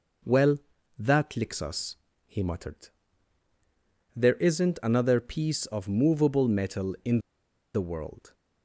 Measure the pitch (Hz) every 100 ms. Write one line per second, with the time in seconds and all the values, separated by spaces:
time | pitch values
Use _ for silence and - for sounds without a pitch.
0 | _ _ - 127 143 147 _ _ _ -
1 | 107 147 147 139 113 - 76 - - -
2 | _ _ _ - 90 82 - - - _
3 | _ _ _ _ _ _ _ _ _ _
4 | _ 120 123 123 175 160 180 165 113 120
5 | 123 120 - - 156 147 - 107 98 101
6 | 151 151 147 139 127 101 95 - 95 90
7 | 120 120 - _ _ _ _ 107 85 82
8 | 76 - - _ _ _